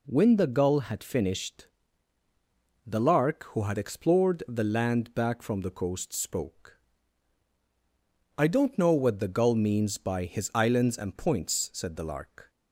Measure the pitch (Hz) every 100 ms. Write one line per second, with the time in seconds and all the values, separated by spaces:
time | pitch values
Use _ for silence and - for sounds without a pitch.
0 | 143 131 226 220 160 120 139 147 123 107
1 | - 131 95 95 - - - _ _ _
2 | _ _ _ _ _ _ _ _ - 107
3 | 127 170 131 - - - 104 101 98 -
4 | 165 180 185 170 - 117 107 110 117 120
5 | 117 - 117 117 - 101 92 - 90 92
6 | - - - 92 71 _ - _ _ _
7 | _ _ _ _ _ _ _ _ _ _
8 | _ _ _ - 156 247 277 - 170 156
9 | 127 101 98 98 120 113 104 104 107 -
10 | - 92 90 - - 117 113 123 123 -
11 | 101 - 180 117 80 - - - 90 80
12 | 80 71 - - - _ _